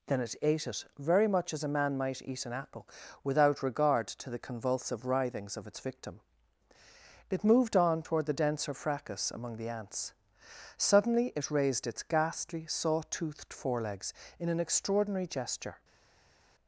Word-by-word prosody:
Then 135 -2 +1
it 115 -3 -4
ate 155 +1 +2
it, - - -4
very 175 +9 +5
much 180 -4 +1
as 155 0 -4
a 145 -1 -2
man 145 -1 +1
might 130 -1 -2
eat 130 +1 -6
an 120 - -7
apple, 135 +2 -8 0.4
without 145 +1 +4
regard 135 -3 +3
to 130 - -8
the 120 0 -5
convulsive 125 -1 -3
writhings 125 -6 -1
of - - -9
its - - -10
victim. - - -9 1.1
It 190 +2 -2
moved 225 0 +6
on 165 -3 +4
toward 160 -1 0
the 150 - 0
denser 150 0 0
fracas 140 -8 -3
among 115 -1 -8
the 115 0 -6
ants. 110 -3 -5 0.6
Suddenly 235 +4 +5
it 150 0 -3
raised 140 -4 +2
its 120 -2 -4
ghastly 160 +1 -1
saw 160 0 0
toothed 155 -3 -5
forelegs 115 -7 -3 0.3
in 170 -1 -2
an 170 0 0
extraordinary 195 +2 +2
gesture. 130 -6 -5
145 Hz, 160 wpm, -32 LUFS, 130-165 Hz, 1.1 s, moved